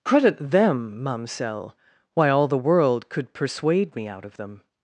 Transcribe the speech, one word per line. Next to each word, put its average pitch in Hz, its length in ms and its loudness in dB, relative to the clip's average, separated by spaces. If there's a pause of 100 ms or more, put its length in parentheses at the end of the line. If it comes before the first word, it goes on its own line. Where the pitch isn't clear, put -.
"Credit 254 360 4
them, 135 640 0
ma'amselle! 113 720 -8 (380)
why 151 160 4
all 143 180 4
the 139 100 0
world 131 520 2
could 135 240 -8
persuade 165 600 -2
me 107 120 -8
out 98 180 -14
of 104 120 -16
them. 104 240 -14 (220)